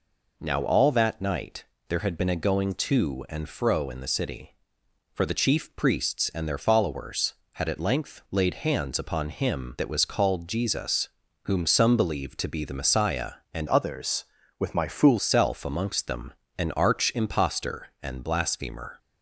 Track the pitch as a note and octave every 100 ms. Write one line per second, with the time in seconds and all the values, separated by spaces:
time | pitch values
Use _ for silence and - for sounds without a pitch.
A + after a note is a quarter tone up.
0 | _ _ _ _ D#2+ C#2+ C#2 F#2 C#3 A#2+
1 | A2 - G2 E2+ G1+ - - _ _ E2+
2 | G#2 E2 F2+ F2 G2 G2 G2 F#2 - C#3
3 | D#2+ C2 - D#2 D#2 - A#2+ F2 C#2 B1+
4 | C2 - E2 B1 - _ _ _ _ _
5 | _ - F2 - - D#3 - - C#3+ F#2+
6 | - - - E2 D#2 C#2+ - A2+ F2+ C2
7 | - - - _ _ - E2 - F2+ C#3
8 | D3 - _ G2 F#2 - D#3 B2 C#2 -
9 | - D#2+ D2+ - C3+ D2 B1 - A1+ D2+
10 | - - G2 F#2 E2+ A2+ A#2+ - - -
11 | - _ _ _ - F#2+ E2 - A#2 A#2+
12 | F2+ D2+ C2+ - - D#2 D2 C2+ C#2 -
13 | G#2 C2+ G#1+ - _ E2 D2+ C#3+ E2+ C2+
14 | - - - _ _ _ F#2+ F2+ D#2+ -
15 | D3 A2+ - A#2+ D#2+ - C#2+ D2+ G2 -
16 | - B1 A1+ - _ - E2 D2+ F#2 A#2+
17 | - A#2 A2 - F2 - - - - _
18 | C2+ C2 D#2+ E2 E2+ - B1 A1+ A#1+ -
19 | _ _